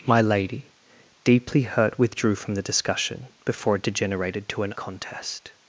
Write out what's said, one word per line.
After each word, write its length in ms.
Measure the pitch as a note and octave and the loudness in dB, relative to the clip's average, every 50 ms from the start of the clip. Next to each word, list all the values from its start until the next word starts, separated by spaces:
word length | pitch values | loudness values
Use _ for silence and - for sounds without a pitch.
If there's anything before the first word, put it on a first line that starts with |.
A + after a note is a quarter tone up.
| - | 4
My 120 | B2+ A#2 A#2 | 4 4 6
lady, 540 | A2 G#2+ G#2 G2+ F#2+ F#2 A#2 B2+ - _ _ _ _ _ - _ _ _ _ _ _ | 6 4 4 2 0 -2 -6 -10 -12 _ _ _ _ _ -20 _ _ _ _ _ _
deeply 380 | B2+ B2 B2 A#2+ - - D3 | 6 6 6 4 2 0 0
hurt, 380 | B2+ A2 - B2 A2 G#2+ - - | 0 2 2 2 2 2 4 2
withdrew 340 | B2 A2 - - - A2 G2+ | 0 0 2 0 0 2 0
from 220 | - - - G#2 | 0 -2 -4 -4
the 80 | G2 F#2+ | -4 -2
discussion 640 | - - - - - F#2+ - - - - - B2+ - _ _ _ | -2 -4 -2 -2 -2 -2 -2 -4 -6 -6 -10 -14 -18 _ _ _
before 300 | - A#2 - - A#2 G#2 | -4 -4 -2 0 0 0
it 80 | G2 - | 0 0
degenerated 680 | A#2 G2 - A2 G2 G2 F#2 F#2 F2+ F#2 G#2 G2+ - | -4 -2 -2 -2 -2 -2 -2 -2 -4 -4 -6 -8 -8
to 140 | - - G#2 | -6 -4 -4
an 100 | G2+ G2+ | -4 -6
contest. 760 | - - - F#2+ F2 - - - - - - - - _ - _ _ _ | -8 -10 -10 -10 -12 -12 -12 -12 -12 -10 -12 -12 -12 _ -20 _ _ _